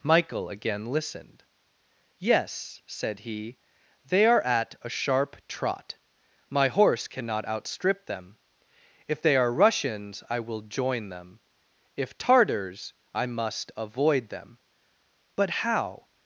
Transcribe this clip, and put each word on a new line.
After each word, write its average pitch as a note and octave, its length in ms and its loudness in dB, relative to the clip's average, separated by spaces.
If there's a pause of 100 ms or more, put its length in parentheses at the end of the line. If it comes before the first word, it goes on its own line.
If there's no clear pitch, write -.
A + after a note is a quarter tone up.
Michael C#3+ 460 2
again G#2 360 -4
listened. C3 580 -6 (720)
"Yes," F3 680 -2
said G#2+ 360 -6
he, A2 360 -8 (480)
"they G3 200 2
are A#3 160 4
at A#2 400 0
a A#2+ 80 -8
sharp C#3 480 0 (100)
trot. - 500 -6 (520)
My C#3 180 2
horse C#3+ 400 4
cannot A2 400 -4
outstrip C#3+ 580 -2
them. F#2+ 320 -10 (720)
If D3 140 -2
they D3 140 4
are B2 180 4
Russians A#2 760 2
I A#2+ 100 -2
will A2+ 220 -6
join A#2 480 -4
them; F2+ 300 -14 (560)
if - 220 -6
Tartars A#2+ 760 2 (200)
I A#2 120 0
must A#2 520 -4
avoid A#2+ 520 0
them. F#2+ 300 -12 (760)
But G3 140 0 (160)
how? C3+ 420 -2 (180)